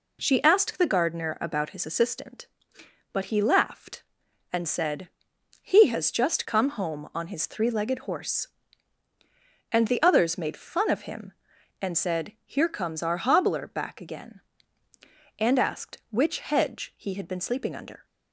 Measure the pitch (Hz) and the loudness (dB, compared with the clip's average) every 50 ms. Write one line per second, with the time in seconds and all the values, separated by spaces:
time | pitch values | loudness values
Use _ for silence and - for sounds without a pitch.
0 | _ _ _ - - - 269 - - 302 349 381 - - - - 359 247 214 180 | _ _ _ -8 0 0 2 4 6 4 4 4 0 -4 0 0 0 2 4 2
1 | 170 165 165 165 165 160 - - - 160 165 151 151 - - 170 - 160 - - | 2 0 -2 -4 -4 -4 -4 -4 -6 -4 -2 -2 -4 -4 -6 -10 -8 -6 0 0
2 | 240 247 - - - - - - - _ _ _ _ _ _ - - - _ _ | 0 0 0 -10 -12 -14 -14 -18 -20 _ _ _ _ _ _ -20 -20 -20 _ _
3 | _ _ - 196 190 - 220 208 202 233 370 339 - - - - - - - - | _ _ -6 -6 -4 0 0 0 2 4 4 2 2 0 -6 -18 -16 -16 -16 -16
4 | _ _ _ _ _ _ _ _ _ _ - 175 175 160 - - 160 151 151 143 | _ _ _ _ _ _ _ _ _ _ -6 -4 -4 -4 -4 -2 -2 -2 -4 -6
5 | 180 _ _ _ _ _ _ _ _ _ - _ _ - - 403 427 247 226 - | -10 _ _ _ _ _ _ _ _ _ -20 _ _ 6 8 8 8 8 6 -2
6 | 208 - - - 240 339 - - - - - 214 240 277 - 214 190 160 156 147 | -2 -2 0 0 0 0 0 -2 -4 0 2 2 2 2 -2 -2 -4 -4 -4 -6
7 | 147 - - 165 165 170 196 160 - - - - 220 240 226 214 214 226 262 - | -10 -8 -6 -6 -6 -6 -6 -8 -8 -8 -2 0 0 0 2 0 0 -2 -2 -4
8 | - - 175 - 170 - - - - _ _ _ _ _ _ _ _ _ _ _ | -4 -6 -6 -6 -6 -6 -6 -6 -8 _ _ _ _ _ _ _ _ _ _ _
9 | _ _ _ _ _ _ _ _ _ _ _ _ _ _ - 233 233 - 247 - | _ _ _ _ _ _ _ _ _ _ _ _ _ _ 2 2 4 2 2 4
10 | - 349 359 247 170 170 - - 165 156 - - - - - 339 440 403 214 - | 4 6 6 6 4 4 0 -4 -4 -6 -6 -8 -18 -4 -2 0 2 2 2 0
11 | - - - - - - _ _ _ _ _ _ _ _ _ _ - 185 170 - | -2 -10 -10 -10 -12 -14 _ _ _ _ _ _ _ _ _ _ -6 -4 -2 -2
12 | - 180 170 165 160 - _ _ _ _ - 269 311 330 - - 190 170 160 156 | 0 0 -2 -2 -2 -6 _ _ _ _ 0 0 0 0 0 -4 -4 -4 -4 -4
13 | 170 165 170 175 170 240 294 359 320 214 165 139 139 190 _ 156 147 - - - | -2 -2 -2 0 2 4 4 4 4 2 0 0 -6 -6 _ -6 -6 -6 -10 -14
14 | 175 165 160 - - - - 196 _ _ _ _ _ _ _ _ _ _ _ _ | -12 -10 -10 -10 -10 -16 -18 -20 _ _ _ _ _ _ _ _ _ _ _ _
15 | - _ _ _ _ _ _ - 214 233 269 262 196 143 - - - _ - - | -20 _ _ _ _ _ _ 0 2 2 4 4 2 0 -2 -8 -14 _ -16 -20
16 | _ _ 220 208 285 330 - - - - 302 277 185 - - - - - _ _ | _ _ 0 0 0 0 0 -8 -4 0 2 2 2 2 -2 -10 -12 -14 _ _
17 | - 202 185 196 175 - 185 180 - - 247 262 - 185 143 101 90 - 95 - | -8 -6 -6 -6 -6 -6 -6 -6 -2 -4 -4 -4 -4 -6 -6 -6 -10 -10 -14 -16
18 | - _ _ _ _ _ | -20 _ _ _ _ _